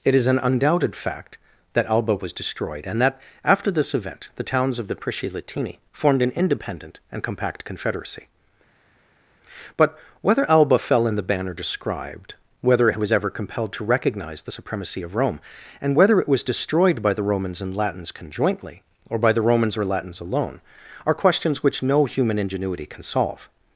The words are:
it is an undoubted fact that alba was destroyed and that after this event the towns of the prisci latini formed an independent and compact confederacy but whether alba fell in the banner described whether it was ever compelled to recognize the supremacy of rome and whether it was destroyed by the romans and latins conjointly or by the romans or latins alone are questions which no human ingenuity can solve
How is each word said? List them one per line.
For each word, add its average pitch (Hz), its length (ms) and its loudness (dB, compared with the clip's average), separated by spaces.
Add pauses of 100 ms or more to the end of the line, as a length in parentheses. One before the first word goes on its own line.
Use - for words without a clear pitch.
it 131 120 4
is 127 100 4
an 131 140 4
undoubted 131 560 0
fact - 420 -8 (360)
that 113 120 2
alba 110 300 2
was 95 180 -6
destroyed 78 540 -6
and 104 140 0
that 135 180 2 (240)
after 190 260 2
this 165 240 0
event 98 420 -6
the - 80 -8
towns 127 360 0
of 104 80 -6
the 98 80 -4
prisci 107 360 -6
latini 92 480 -8 (120)
formed 139 320 4
an 127 80 0
independent 110 680 -2 (120)
and 117 100 -8
compact - 440 -6
confederacy - 640 -6 (1500)
but - 240 2 (220)
whether 208 280 2
alba 147 300 6
fell 117 300 2
in 107 80 0
the 95 100 -4
banner 92 260 -2
described 82 840 -8 (260)
whether 123 280 6
it 101 80 0
was 107 140 0
ever 101 180 2
compelled 107 440 -6
to - 120 -8
recognize 101 580 -2
the - 100 -8
supremacy - 500 -6
of 87 140 -8
rome 110 260 0 (400)
and 139 160 0
whether 196 240 6
it - 80 -4
was 139 140 2
destroyed 156 580 2
by 104 140 2
the 104 80 -2
romans 98 400 -2
and 95 120 -6
latins 95 380 -4
conjointly 92 680 -4 (260)
or 117 100 -4
by 110 140 6
the 110 100 2
romans 113 360 2
or 107 60 -2
latins 92 360 -4
alone 90 400 -4 (460)
are 156 80 2
questions 165 480 0
which 139 200 2
no 139 220 4
human 117 340 0
ingenuity 92 460 -4
can - 180 -14
solve - 460 -2 (260)